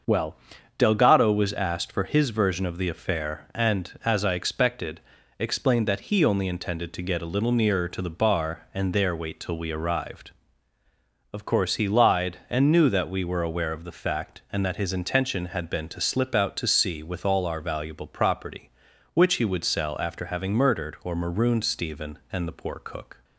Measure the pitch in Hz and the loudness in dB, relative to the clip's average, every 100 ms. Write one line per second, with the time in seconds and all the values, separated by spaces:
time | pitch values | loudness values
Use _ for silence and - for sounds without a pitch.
0 | - 101 80 - - - _ - 113 107 | 2 0 0 -8 -20 -20 _ 2 4 6
1 | 123 147 110 104 101 104 92 87 - - | 8 8 6 4 0 0 -2 -2 -4 -4
2 | 95 151 139 107 98 90 92 85 92 80 | 0 2 2 2 0 2 -4 -2 -4 -2
3 | - 82 76 78 - - 113 101 87 - | -4 -2 -4 -8 -10 -2 0 0 -4 -6
4 | 117 107 98 90 - - 123 - 82 80 | -2 0 0 -2 -4 0 0 0 -8 -8
5 | _ - _ _ 113 - 135 120 110 101 | _ -20 _ _ -4 0 2 2 2 -2
6 | - 208 139 101 95 90 - 82 85 - | 0 2 4 2 0 -4 -4 -6 -6 -6
7 | 90 85 82 98 117 120 107 95 87 - | -4 -2 -2 -2 0 2 2 2 -2 -4
8 | 90 80 113 92 78 82 - 95 95 101 | -6 0 2 2 0 -6 -8 -2 0 2
9 | 95 82 82 - - 82 80 78 82 85 | 2 0 -6 -8 -6 -4 -4 -2 -2 -2
10 | - 78 - - _ _ _ _ _ _ | -4 -12 -18 -20 _ _ _ _ _ _
11 | _ _ _ 107 - 113 92 - 101 110 | _ _ _ -12 0 0 2 0 2 4
12 | 113 90 90 - - 120 143 170 147 98 | 4 4 -2 -6 -4 2 4 6 4 2
13 | 80 95 87 90 82 85 82 80 85 - | 0 -2 -2 0 0 -2 -2 -4 -10 -6
14 | - 78 80 - _ 101 95 90 95 92 | -4 -4 -6 -16 _ -2 -2 -2 -2 -2
15 | 87 131 131 95 87 92 82 82 80 - | 0 0 0 -4 -4 -6 -4 -6 -6 -6
16 | - 127 131 110 101 - 101 - 101 78 | -4 -2 0 0 0 -2 -2 0 0 -4
17 | 78 87 98 95 87 80 82 78 78 78 | -8 -4 0 0 0 -4 -4 -4 -6 -10
18 | 76 - 101 90 - - - _ _ _ | -12 0 0 0 -6 -14 -18 _ _ _
19 | _ - 180 - 110 90 - - 76 - | _ 2 2 2 0 0 0 -2 -2 -2
20 | 85 - 85 90 95 107 135 90 76 - | -4 -4 -6 -4 0 2 2 2 -4 -8
21 | 90 85 87 87 120 117 - - 82 76 | -4 -2 -2 2 2 2 -2 -4 -6 -6
22 | 76 76 _ 92 85 78 82 71 - - | -8 -10 _ -4 -4 -4 -8 -8 -10 -12
23 | - - _ | -12 -20 _